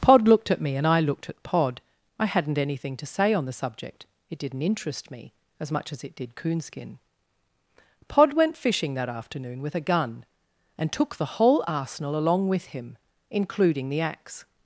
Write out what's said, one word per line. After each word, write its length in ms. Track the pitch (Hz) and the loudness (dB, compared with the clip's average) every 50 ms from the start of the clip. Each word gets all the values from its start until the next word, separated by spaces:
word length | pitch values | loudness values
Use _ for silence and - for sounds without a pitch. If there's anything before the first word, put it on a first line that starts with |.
Pod 260 | - - 269 254 220 | 10 10 8 10 10
looked 220 | 220 226 208 - - | 8 6 6 6 -2
at 120 | 185 - | -2 0
me 140 | 160 147 135 | 0 -2 -2
and 120 | 135 147 | 0 2
I 120 | 160 165 165 | 4 4 4
looked 300 | 160 143 135 - - - | 2 0 -2 -4 -8 -14
at 140 | - _ _ | -14 _ _
Pod; 360 | - - 175 147 127 123 - _ _ _ _ _ _ _ | -2 0 2 2 0 -2 -8 _ _ _ _ _ _ _
I 80 | - 220 | -4 -4
hadn't 320 | 196 - 190 151 147 147 | 0 0 -2 -2 0 -2
anything 400 | 147 139 143 143 135 - 139 135 | -2 -2 -2 -4 -6 -8 -10 -10
to 80 | - 147 | -10 -12
say 300 | - - - 196 214 220 | -10 -2 0 0 2 2
on 100 | 180 135 | 0 -2
the 80 | 127 127 | -4 -6
subject; 540 | - - 123 113 - - - _ _ - _ _ _ _ _ | -6 -8 -8 -8 -10 -14 -16 _ _ -20 _ _ _ _ _
it 80 | 165 143 | -10 -8
didn't 240 | 147 135 127 131 147 | -8 -8 -6 -2 -2
interest 480 | 190 220 - - 160 127 - - - | -2 -2 -2 -4 -8 -8 -8 -12 -14
me 200 | 127 117 - - _ _ _ _ _ _ | -16 -16 -16 -20 _ _ _ _ _ _
as 120 | 165 131 | -6 -4
much 200 | 156 147 - - | -4 -4 -4 -6
as 120 | 147 - - | -12 -12 -12
it 120 | 135 - | -14 -10
did 200 | - 127 117 _ | -12 -12 -12 _
Coonskin. 640 | - - 165 165 165 151 - - 131 120 120 120 131 _ _ _ _ _ _ _ _ _ _ _ _ _ _ _ _ _ _ _ _ _ | -6 -4 -2 -2 -2 -6 -8 -14 -14 -14 -14 -16 -18 _ _ _ _ _ _ _ _ _ _ _ _ _ _ _ _ _ _ _ _ _
Pod 260 | _ - 285 302 294 285 | _ 6 6 6 6 6
went 240 | 320 320 311 - | 2 2 2 0
fishing 380 | - - 254 214 - - 143 135 | -2 -2 -2 0 0 -2 -4 -2
that 140 | 131 127 120 | -4 -4 -4
afternoon 520 | 120 117 117 - - 143 127 123 123 131 | -6 -10 -10 -10 -12 -10 -10 -10 -10 -8
with 140 | 139 147 - | -8 -6 -6
a 60 | 175 | -4
gun, 440 | 147 - 175 170 143 117 113 123 123 _ _ _ _ _ _ _ _ _ _ | 0 0 0 0 0 -2 -8 -14 -18 _ _ _ _ _ _ _ _ _ _
and 160 | - 160 156 | -4 -4 -4
took 260 | - - 294 - - | 0 -2 -4 -4 -2
the 200 | - 151 - - | -6 -6 -6 0
whole 260 | - 220 240 277 320 - | 4 4 6 6 4 0
arsenal 500 | - 160 143 135 - - - 156 143 147 | -2 -4 -6 -6 -8 -10 -8 -6 -4 -4
along 300 | 156 156 165 175 190 196 | 0 0 2 2 2 0
with 180 | 190 190 180 - | 0 -2 -2 -4
him, 300 | - - 131 120 120 120 _ _ _ _ _ _ _ | -8 -12 -12 -12 -12 -18 _ _ _ _ _ _ _
including 600 | - 208 196 - - 208 196 170 156 139 131 135 | -4 -4 -4 -4 0 2 2 4 4 0 -4 -4
the 120 | 139 156 | -2 -2
axe. 440 | 165 156 - _ _ - - - - _ _ _ _ | -2 -2 -4 _ _ -18 -18 -18 -18 _ _ _ _